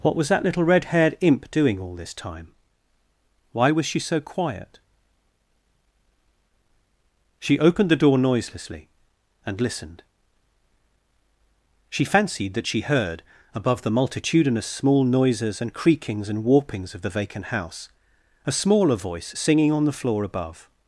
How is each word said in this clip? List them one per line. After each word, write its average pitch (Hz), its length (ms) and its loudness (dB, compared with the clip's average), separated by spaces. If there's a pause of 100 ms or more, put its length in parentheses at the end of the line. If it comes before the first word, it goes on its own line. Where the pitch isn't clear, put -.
What 156 140 2
was 160 140 -2
that 196 140 2
little 175 200 0
red 175 220 4
haired 160 360 2
imp 147 300 4
doing 131 280 2
all 90 160 -10
this 85 180 -14
time? 82 360 -12 (1000)
Why 123 200 2
was 156 140 0
she - 140 -4
so 165 200 -2
quiet? 147 600 -8 (2500)
She 143 200 0
opened 175 300 2
the 165 60 4
door 139 220 4
noiselessly, 120 720 -2 (560)
and 101 140 -8
listened. 85 440 -6 (1900)
She - 160 -2
fancied 175 480 0
that 113 140 -4
she 113 140 -2
heard, 101 420 -2 (300)
above 120 280 -2
the 113 100 -2
multitudinous 127 760 0
small 139 360 2
noises 123 560 2
and 117 140 -6
creakings 107 560 0
and 107 160 -4
warpings 117 500 2
of 95 60 -12
the 101 80 -6
vacant 101 360 -6
house, 92 440 -8 (580)
a 143 40 -2
smaller 196 440 2
voice 90 400 -10
singing 151 380 2
on 151 120 0
the 147 80 0
floor 107 300 -4
above. 90 460 -8 (180)